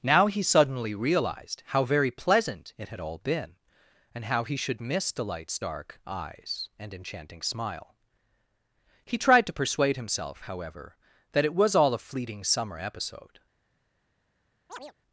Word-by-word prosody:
Now 150 +9 +7
he 205 0 -1
suddenly 130 - +4
realized 145 - -1
how 135 0 +2
very 140 0 +3
pleasant 190 - +1
it - - -11
had - - -11
all 80 +1 -8
been, - - -4 0.6
and 120 -2 -8
how 115 +1 0
he 145 +5 -5
should 130 -3 -3
miss 165 +11 -1
Delight's 100 -9 -5
dark - - -8
eyes - - -7
and 105 -2 -12
enchanting 85 -3 -12
smile. 105 -7 -5 1.1
He 235 - -3
tried 250 -2 +8
to 175 - -5
persuade 140 -1 +1
himself, 115 -5 -4
however, 90 -3 -11 0.4
that 145 +1 +4
it 150 +2 0
was 205 +1 +4
all 140 -8 +6
a - - -4
fleeting 115 -5 -8
summer - - +1
episode. - - -8
130 Hz, 145 wpm, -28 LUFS, 105-155 Hz, 1.1 s, tried